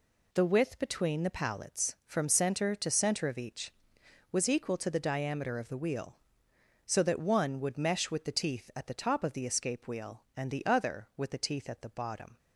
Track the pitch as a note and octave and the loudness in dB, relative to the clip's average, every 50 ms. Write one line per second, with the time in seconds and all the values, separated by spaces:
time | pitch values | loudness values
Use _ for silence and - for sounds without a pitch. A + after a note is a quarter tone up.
0 | _ _ _ _ _ _ _ F3+ F3+ E3+ F#3 G#3+ C4 - - _ C4+ - - - | _ _ _ _ _ _ _ 2 4 6 6 4 4 4 0 _ -4 -4 -2 0
1 | F#3+ D#3+ D3+ D#3 E3 F#3 - - D3 A#2 G#2 G2 - - _ - - - - _ | 0 0 2 0 0 -2 0 -2 -2 -2 -2 -4 -8 -10 _ -4 -4 -4 -4 _
2 | _ _ - E3+ D3+ D3 - - F3+ F#3 G3 - G3+ G3+ G#3 - - E3 - - | _ _ -2 -2 2 4 4 4 4 2 2 2 0 0 0 -2 -2 0 2 2
3 | - G#3 G#3+ - E3+ C#3+ B2 B2 B2 A2+ _ - - - _ _ _ _ _ _ | 2 2 2 0 -2 -2 -2 -4 -6 -8 _ -10 -12 -12 _ _ _ _ _ _
4 | _ - - - _ _ - F#3 - - C#4 D#4 - - F#3 F3 - F3+ D#3 E3 | _ -20 -20 -20 _ _ 0 2 4 4 2 2 2 0 -2 0 0 0 -2 0
5 | D3+ D#3 C#3 C#3+ D3 D3 D3 D3 C#3 B2+ A#2+ A#2+ A#2 - C3+ C3 D3+ E3+ C#3+ A2+ | 0 0 0 0 0 0 -2 -2 -2 -2 -4 -4 -4 -6 -6 -4 -2 -2 -2 -2
6 | - - - _ _ _ _ _ _ _ _ _ _ _ _ _ _ - - F#3+ | -4 -8 -14 _ _ _ _ _ _ _ _ _ _ _ _ _ _ 2 4 4
7 | F3 F3 D#3+ - D#3 F#3 A3 A3 D#3+ C#3 C3+ C3+ C3+ C#3 B2 D3 D3+ D#3+ F3+ - | 4 4 2 2 2 2 4 4 4 2 0 -2 -2 -2 -2 0 2 2 2 2
8 | - - D#3+ D3+ _ - - - - D#3+ C3 A2+ - - _ C#3 - - B2 - | 0 -2 -2 -4 _ -2 -2 0 0 0 -2 -4 -8 -12 _ -12 -10 -8 -10 -4
9 | - A#3 C#4 C#4+ - D3 B2+ C3+ B2+ B2 - - - B2+ A#2+ - - - A#2+ A2+ | 0 0 0 2 0 -2 -2 -2 -4 -2 -2 0 0 -2 -4 -4 -6 -6 -6 -6
10 | A2 G#2 A2 - _ _ _ - C3 C3 C#3 C#3 - - A#3+ B3+ G3 A#2 D#2 G2 | -6 -10 -12 -16 _ _ _ -6 -4 -4 -4 -2 2 2 2 2 2 -2 -6 -6
11 | A2 _ _ - C#3 - - B2+ - - D3 C#3 - - A#2 _ - A2 _ - | -12 _ _ -6 -4 -4 -4 -4 -4 -2 -4 -4 -4 -8 -10 _ -10 -12 _ -6
12 | A#2+ A#2 A2 - - - A#2 _ _ _ _ | -6 -6 -6 -8 -12 -18 -20 _ _ _ _